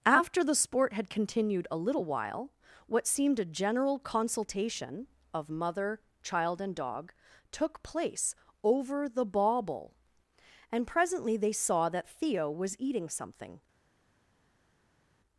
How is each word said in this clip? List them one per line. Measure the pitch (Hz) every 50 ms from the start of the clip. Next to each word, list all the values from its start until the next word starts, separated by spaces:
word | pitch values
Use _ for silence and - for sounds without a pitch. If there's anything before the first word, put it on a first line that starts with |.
| _
After | 220 262 320 349 - - 370 330
the | 269 294
sport | - - - - 254 269 - 202
had | 202 214 -
continued | - 208 208 - - 233 220 214 202 180 175 -
a | 156
little | 165 170 220 285 294 190
while, | 156 139 120 107 101 101 - 247 285 _ _ _ - - - -
what | - 220 233 -
seemed | - - - 277 285 277 220
a | 190
general | 170 156 180 190 208 226 247 269 277 277 262
consultation, | - - - 226 226 233 - 233 208 - - 202 196 233 - - 135 123 131 196 262 - _ _ _ _ -
of | 160 151 151
mother, | 156 160 170 170 170 196 196 202 214 214 _ _ _ _ -
child, | - 196 175 165 170 180 170
and | 196 196 175
dog, | 165 139 123 110 127 165 180 _ _ _ - - - _ _
took | - - 302 320 - - -
place | - - 320 339 - - - - - - _ _ - _ _ -
over | 214 240 277 269 254 277 285 285
the | 277 226 254 247
bauble; | 202 180 202 202 214 233 247 220 165 139 101 69 - _ _ _ _ _ _ _ _ _ _ - - - - - _
and | - 233 240
presently | - - 330 359 339 370 330 - 226 220
they | 214 202 208
saw | 214 - - - 190 165 165 170
that | 170 180 - -
Theo | - - 320 311 233 180 156 147
was | 147 170 185 196 190 -
eating | 254 269 254 214 170 151
something. | - - 123 92 - - - 95 87 - _ _ _ _ _ _ _ _ _ _ _ _ _ _ _ _ _ _ _ _ _ _ _ _ _ _ _ _ _ _ _ _ _ _ _